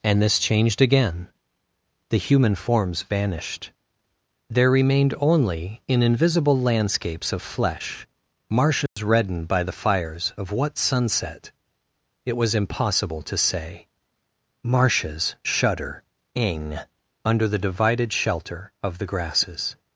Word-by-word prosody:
And 105 -1 +3
this 105 0 +4
changed 110 +3 +2
again. 120 -10 +3 0.8
The - - +2
human 130 -7 +3
forms 95 -3 -1
vanished. 100 -4 -4 0.8
There 125 +2 +4
remained 135 +1 +4
only, 115 - +1
in 125 -2 +2
invisible 145 +4 +3
landscapes 105 -9 -1
of - - -4
flesh, - - -4 0.4
marshes 130 -1 +1
reddened 100 -7 +1
by 90 0 +1
the 95 - -5
fires 85 -6 -2
of 100 -1 -8
what 140 +7 -2
sunset 125 -6 -1 0.7
it 120 -2 -2
was 115 -2 +1
impossible 105 -5 -1
to - - -7
say, 85 +2 -1 0.8
marshes 120 -11 +1
shudder - - -1 0.3
ing 80 -11 -3 0.5
under 110 0 +2
the 105 0 -1
divided 110 +5 0
shelter 95 -1 -3
of 95 -3 -4
the 105 - -5
grasses. 90 -4 -1
105 Hz, 115 wpm, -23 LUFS, 95-125 Hz, 0.8 s, this